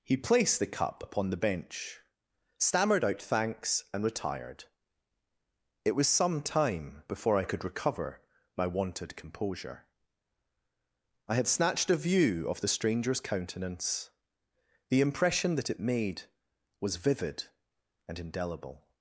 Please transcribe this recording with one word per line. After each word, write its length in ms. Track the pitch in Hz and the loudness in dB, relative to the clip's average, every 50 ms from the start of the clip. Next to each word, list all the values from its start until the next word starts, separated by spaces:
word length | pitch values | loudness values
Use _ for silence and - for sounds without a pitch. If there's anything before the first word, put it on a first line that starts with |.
| _ | _
He 140 | - 135 | 2 0
placed 420 | 131 - - 226 247 220 - - - | 0 4 4 4 4 4 4 2 0
the 80 | 101 | -2
cup 360 | - - - - - - - - | -4 0 -2 -2 -2 -2 -8 -16
upon 260 | - - 101 95 95 | -4 -2 -2 0 0
the 140 | 92 87 110 | 0 2 2
bench, 560 | 107 95 87 - - - - - - - - _ _ _ _ _ _ _ _ _ _ _ | 0 0 0 -4 -8 -12 -12 -12 -12 -14 -16 _ _ _ _ _ _ _ _ _ _ _
stammered 460 | _ - - - 180 196 214 208 180 123 | _ -2 2 4 4 4 4 4 4 4
out 180 | 101 98 - | 2 0 -2
thanks, 640 | - - 123 110 110 110 110 - - - - - - _ - | -2 0 2 2 2 0 -2 -4 -4 -2 -2 -2 -4 _ -4
and 100 | 101 104 | 0 0
retired. 640 | 113 113 - - 78 69 65 62 64 65 - - _ _ _ _ _ _ _ _ _ _ _ _ _ _ _ _ _ _ _ _ _ _ _ _ | 0 -2 0 -4 -4 -4 -4 -8 -12 -14 -16 -18 _ _ _ _ _ _ _ _ _ _ _ _ _ _ _ _ _ _ _ _ _ _ _ _
It 120 | - 104 | 2 2
was 120 | - 139 | 4 2
some 340 | - - - 185 180 170 147 | 2 2 2 2 2 0 -2
time 640 | 143 - - 156 151 127 95 82 73 69 69 78 - | -4 0 2 2 2 2 0 -2 -6 -10 -12 -16 -10
before 300 | - 101 - - 113 104 | -10 -10 0 2 4 4
I 60 | 98 92 | 4 4
could 200 | - - 87 - | 0 -4 -4 -4
recover 580 | 90 - - - 147 120 - 78 69 - - _ _ _ _ _ _ _ | -6 -6 0 -2 -2 0 0 -6 -6 -8 -12 _ _ _ _ _ _ _
my 120 | - 90 | -2 0
wonted 480 | 90 87 95 95 92 87 - 90 80 - | 0 0 0 -2 -2 -4 -8 -10 -10 -10
composure. 720 | - - 87 - - 107 101 92 - - 65 62 - _ _ _ _ _ _ _ _ _ _ _ _ _ _ _ _ _ _ _ _ _ _ _ _ _ _ _ _ _ | -14 -14 -16 -8 -6 -4 -4 -4 -6 -8 -12 -12 -14 _ _ _ _ _ _ _ _ _ _ _ _ _ _ _ _ _ _ _ _ _ _ _ _ _ _ _ _ _
I 80 | - 110 | 0 0
had 120 | 123 120 | 2 2
snatched 420 | - - - 170 175 180 - - - | 2 2 2 2 2 2 0 2 2
a 80 | 180 | 2
view 520 | 151 147 170 185 190 165 117 90 82 76 58 | 2 2 2 4 6 6 6 4 2 0 -2
of 120 | 90 - | -2 0
the 60 | - | 0
stranger's 560 | 101 - - - 110 113 120 113 123 131 - | -2 0 0 2 0 0 2 0 0 -2 -2
countenance. 920 | - - 107 95 90 87 - 92 92 92 90 87 - - - - - - _ _ _ _ _ _ _ _ _ _ _ _ _ _ _ _ | -2 -2 -2 -2 -4 -6 -6 -6 -6 -6 -6 -6 -6 -6 -6 -6 -8 -14 _ _ _ _ _ _ _ _ _ _ _ _ _ _ _ _
The 120 | 127 131 | 4 4
impression 540 | 139 143 139 - 180 180 - - - 180 170 | 4 4 4 2 2 2 2 2 0 0 0
that 120 | 139 117 - | 0 -2 -2
it 100 | - - | -4 -2
made 440 | 95 120 123 117 110 98 85 - - _ _ _ _ _ _ _ _ _ _ _ | 0 0 0 0 0 -2 -2 -6 -12 _ _ _ _ _ _ _ _ _ _ _
was 160 | - 101 92 | -4 -4 -4
vivid 480 | 90 - 139 139 - 92 76 - - - - _ _ _ _ _ _ _ _ _ _ _ | 0 2 2 2 2 -2 -4 -4 -8 -12 -14 _ _ _ _ _ _ _ _ _ _ _
and 120 | - 85 87 | -10 -8 -8
indelible. 680 | 87 82 - 92 90 87 82 76 71 65 67 73 _ _ _ _ | -8 -6 -4 -4 -2 -2 -4 -6 -8 -14 -14 -16 _ _ _ _